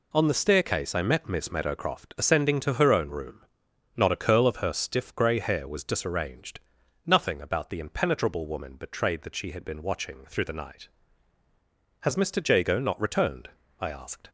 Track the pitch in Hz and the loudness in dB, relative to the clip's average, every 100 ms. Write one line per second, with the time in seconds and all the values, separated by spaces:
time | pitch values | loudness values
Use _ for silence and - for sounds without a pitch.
0 | _ 156 156 143 - 196 - 85 71 90 | _ 2 4 4 4 4 4 -2 0 0
1 | 92 160 - 87 - 82 73 - 76 67 | 2 0 0 -4 -2 -2 -2 -2 -4 -6
2 | - - - 156 147 143 139 123 147 101 | -12 -4 2 4 4 2 0 4 6 6
3 | 71 71 62 - _ _ _ _ _ - | 2 -6 -8 -14 _ _ _ _ _ 2
4 | 95 - - 110 127 - 90 - - 127 | 2 4 4 6 4 2 -4 -4 -4 -4
5 | - - 117 117 - 90 69 73 - 107 | -4 0 2 2 0 -2 -2 -8 -4 -4
6 | 92 87 73 64 - - _ _ _ _ | -2 -2 -4 -8 -16 -18 _ _ _ _
7 | - 185 - 73 76 82 - 85 76 - | 0 0 0 -8 -4 -4 -4 -8 -8 -2
8 | 175 160 110 85 78 76 69 69 - - | 0 2 0 -2 -6 -8 -8 -14 -14 -2
9 | 101 82 - - 92 80 - 78 82 - | -2 -2 -6 -10 -10 -10 -8 -6 -6 -6
10 | - 67 67 - 95 78 69 - - _ | -8 -12 -8 -4 -4 -6 -10 -16 -20 _
11 | _ _ _ _ _ _ _ _ _ _ | _ _ _ _ _ _ _ _ _ _
12 | - 180 190 - 156 104 90 95 135 90 | -2 0 -2 -2 2 2 4 0 0 -2
13 | 107 - 92 65 - _ _ _ 85 69 | -2 0 -2 -4 -18 _ _ _ -8 -8
14 | - - - | -14 -16 -16